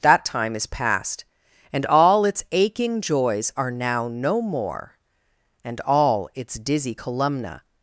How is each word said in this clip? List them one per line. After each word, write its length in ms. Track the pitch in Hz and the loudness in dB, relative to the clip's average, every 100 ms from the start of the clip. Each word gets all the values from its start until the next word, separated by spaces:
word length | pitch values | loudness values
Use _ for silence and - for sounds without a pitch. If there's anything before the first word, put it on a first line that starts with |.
That 240 | 151 170 | 8 6
time 300 | - 127 113 | 4 -4 -2
is 100 | 110 | -4
past, 600 | - - 120 98 - - - _ _ _ _ | -8 -2 0 0 -2 -12 -16 _ _ _ _
And 140 | 143 | -4
all 400 | 135 151 170 208 | 2 6 6 6
its 180 | 202 196 - | 2 -2 -4
aching 500 | 180 208 - 240 226 | 0 0 0 -4 -4
joys 520 | 190 147 123 104 113 | -2 0 0 0 -4
are 160 | - 127 | -4 -4
now 360 | 123 123 120 120 | -4 -2 -2 -2
no 340 | 120 135 220 | -2 -2 -2
more, 560 | 220 151 95 53 - _ _ _ _ _ _ _ | -2 -4 -4 -6 -12 _ _ _ _ _ _ _
And 160 | 120 117 | -12 -8
all 460 | - 143 147 107 90 | 0 2 4 2 -4
its 240 | - 123 117 | -10 -10 -8
dizzy 380 | 117 151 131 | -2 -2 -2
columna. 720 | 110 - 123 143 139 104 69 _ _ | -8 -6 -2 -2 -2 -8 -12 _ _